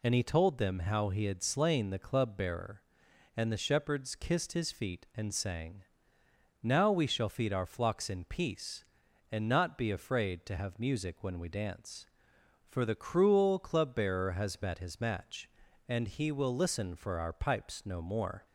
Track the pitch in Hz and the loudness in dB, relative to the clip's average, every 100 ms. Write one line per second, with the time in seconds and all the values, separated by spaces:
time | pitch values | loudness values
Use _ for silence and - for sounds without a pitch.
0 | 120 123 117 156 185 139 101 92 87 107 | 4 2 4 4 4 4 0 0 0 0
1 | 104 98 101 92 - 131 160 147 101 95 | 2 0 0 -2 -4 2 2 2 0 -4
2 | - 135 123 98 92 85 90 101 _ _ | 0 0 0 0 -2 -2 -8 -16 _ _
3 | _ _ _ - 113 110 - 143 147 143 | _ _ _ -2 0 0 2 0 2 -4
4 | 131 - - 170 - 170 160 - 101 90 | -4 -10 -2 -2 0 -4 -4 -4 -6 -6
5 | - - 107 - 104 85 80 101 - _ | -10 -6 -4 -4 -4 -4 -8 -14 -20 _
6 | _ _ _ _ _ _ 113 143 208 185 | _ _ _ _ _ _ 2 4 4 4
7 | 147 - 107 - 110 95 90 - 117 - | 2 0 -2 0 0 0 -2 0 0 0
8 | - 92 90 - 165 - - - _ _ | -6 -6 -6 -2 -2 -4 -10 -12 _ _
9 | _ _ _ 110 110 139 175 - 113 95 | _ _ _ -4 2 2 2 0 -2 -2
10 | - 127 101 87 - 92 98 98 123 127 | 0 0 0 -4 -6 -4 -4 -4 -2 0
11 | 95 - 98 87 85 98 104 90 - - | -2 -6 -6 -6 -6 -4 -4 -6 -14 -16
12 | - _ _ _ _ _ _ - 113 110 | -18 _ _ _ _ _ _ -2 0 -2
13 | - 170 202 202 196 190 - 165 151 123 | 0 6 8 8 6 2 0 0 2 2
14 | 98 92 95 90 104 - 98 82 87 - | 0 2 0 0 -2 -2 -4 -4 -8 -4
15 | 117 98 - - - - - _ - 120 | -4 -4 -8 -14 -14 -20 -20 _ -4 -2
16 | 113 - 151 139 131 123 180 - 95 87 | -2 -2 -2 0 0 2 0 0 -4 -4
17 | 101 85 82 - - 117 - - 104 87 | -4 -2 -2 -2 0 0 -2 -10 -6 -6
18 | 82 110 92 - _ | -2 -2 -2 -6 _